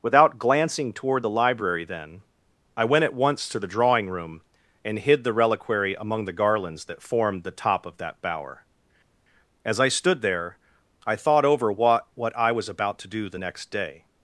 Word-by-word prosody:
Without 140 +7 +6
glancing 150 -4 +1
toward 135 -1 -2
the - - -2
library 110 -7 +1
then, 85 +2 -12 0.5
I 115 - +2
went 155 +6 +5
at 145 - -2
once 140 +3 +1
to - - -5
the - - -7
drawing 115 0 +3
room 80 -3 -9 0.4
and 110 0 -4
hid 145 +2 +3
the 120 - 0
reliquary 110 -3 +1
among 110 0 -5
the 95 - -7
garlands 95 -5 -1
that - - -13
formed 105 -6 -1
the - - -8
top - - -1
of - - -14
that - - -10
bower. - - -7 1.0
As 130 - -1
I 135 - +6
stood 180 +8 +2
there, 85 -2 -2 0.5
I - - 0
thought 150 -2 +4
over 145 -7 +3
what 115 +2 +3
what 115 -2 -5
I 115 0 +3
was 115 - -4
about 100 0 -4
to 95 - -14
do 110 -1 -6
the 90 +1 -12
next 90 -1 -9
day. - - -6
110 Hz, 190 wpm, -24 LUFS, 95-130 Hz, 1.0 s, Without